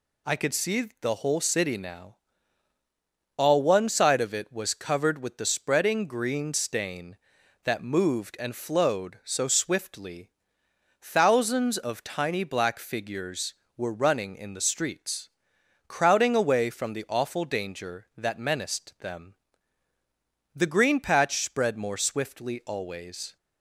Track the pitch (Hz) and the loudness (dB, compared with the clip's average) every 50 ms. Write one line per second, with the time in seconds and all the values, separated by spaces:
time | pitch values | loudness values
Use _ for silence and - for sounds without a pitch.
0 | _ _ _ _ _ 143 156 - - 160 - - - 170 196 240 240 214 _ _ | _ _ _ _ _ -4 -2 0 0 -2 0 -2 -2 0 -2 -2 -2 -4 _ _
1 | - 117 110 - - 139 147 165 - - - 165 175 151 120 101 92 90 87 87 | -2 -2 -2 0 0 0 0 0 0 0 2 2 2 0 -2 -4 -6 -10 -12 -12
2 | 90 95 113 _ _ _ _ _ _ _ _ _ _ _ _ _ _ _ _ _ | -16 -20 _ _ _ _ _ _ _ _ _ _ _ _ _ _ _ _ _ _
3 | _ _ _ _ _ _ _ - 139 143 147 147 135 156 185 208 220 220 - - | _ _ _ _ _ _ _ 2 4 6 6 6 6 6 4 6 4 2 2 4
4 | - 151 139 123 117 104 104 107 104 _ 123 113 107 101 - _ - - 147 143 | 6 6 6 4 2 -2 -2 -6 -6 _ -8 -6 -4 -4 -6 _ -2 -2 0 2
5 | 143 156 156 139 127 120 _ - 110 - - - _ - 135 151 180 214 220 220 | 2 0 0 0 -6 -10 _ -4 -2 -2 -2 -2 _ 2 2 2 4 2 0 0
6 | 208 147 123 117 117 123 139 147 147 151 147 - - - - 113 104 95 90 90 | -4 -4 -4 -2 -2 -2 -2 -2 -4 -2 -2 -2 -2 0 -2 -2 -2 -4 -8 -12
7 | 87 87 95 _ _ _ _ _ _ _ _ _ _ 123 117 - - 120 139 170 | -14 -16 -18 _ _ _ _ _ _ _ _ _ _ -2 -2 -2 -2 0 2 4
8 | 196 165 127 113 104 - - - 123 123 117 - - - 151 180 175 139 107 95 | 4 4 2 0 -2 -6 -10 -8 -8 -8 -8 -10 -10 -2 0 2 4 4 2 0
9 | 95 92 90 - _ - - - 131 131 - - - - 180 190 - - - 110 | -4 -8 -12 -16 _ -6 -2 -2 0 2 2 0 2 2 0 -2 -2 -6 -16 -12
10 | 98 92 87 87 90 _ _ _ _ _ _ _ _ _ _ _ _ _ _ _ | -12 -12 -12 -12 -16 _ _ _ _ _ _ _ _ _ _ _ _ _ _ _
11 | - - - 165 165 190 226 247 233 214 247 254 247 247 220 202 - 120 113 - | -20 -2 2 4 6 6 6 6 4 2 0 0 0 0 -2 -2 -4 -6 -8 -8
12 | _ - - - 147 156 175 185 196 151 131 120 117 117 117 - - - - 113 | _ -8 -4 -2 -2 0 0 -2 -4 -2 2 2 2 2 0 -2 -10 -6 -6 -6
13 | 101 104 101 98 92 92 92 - - - - _ _ _ _ - 120 117 110 104 | -6 -6 -8 -8 -8 -8 -6 -6 -6 -6 -8 _ _ _ _ -4 -4 -4 -2 0
14 | 131 151 156 123 101 98 95 - 101 101 98 95 - - - - 165 139 95 _ | 2 2 2 0 -4 -8 -10 -12 -12 -12 -8 -2 -2 -2 -2 -2 -6 -6 -6 _
15 | _ - - - - _ _ _ _ _ _ _ _ _ _ _ _ _ - - | _ -8 -8 -8 -8 _ _ _ _ _ _ _ _ _ _ _ _ _ -2 4
16 | 170 170 190 214 240 247 240 226 202 143 135 123 117 117 - - 123 110 107 110 | 6 6 8 8 6 4 4 4 4 6 4 4 4 0 -2 -6 -6 -6 -6 -8
17 | 104 - 107 117 139 - - 175 170 139 - 107 101 98 92 - 98 90 87 92 | -6 -2 0 0 0 0 -2 -4 -2 0 -2 -2 -2 -4 -8 -10 -10 -10 -10 -12
18 | 101 _ _ - 110 113 104 110 113 139 156 135 95 - - - _ - _ _ | -16 _ _ -4 -4 -4 -4 -2 -2 -2 -2 -2 -2 -6 -6 -8 _ -12 _ _
19 | - 95 90 85 85 95 101 _ _ _ _ _ _ _ _ _ _ _ _ _ | -10 -10 -10 -10 -14 -18 -20 _ _ _ _ _ _ _ _ _ _ _ _ _
20 | _ _ _ _ _ _ _ _ _ _ _ 139 175 160 147 196 240 277 294 269 | _ _ _ _ _ _ _ _ _ _ _ -2 -2 0 2 2 4 4 2 0
21 | - - 170 143 143 - - - - - _ 135 123 117 110 107 104 101 101 - | 2 4 4 4 4 4 0 -4 -4 -4 _ 0 0 0 0 -2 -6 -6 -4 -2
22 | - - - 143 135 - - - 117 127 120 120 _ - 104 98 92 87 87 87 | -2 -2 0 -2 -4 -4 -8 -10 -8 -8 -8 -8 _ -8 -6 -6 -6 -8 -8 -10
23 | 87 90 90 - - - - _ _ _ _ _ | -10 -12 -12 -12 -12 -14 -14 _ _ _ _ _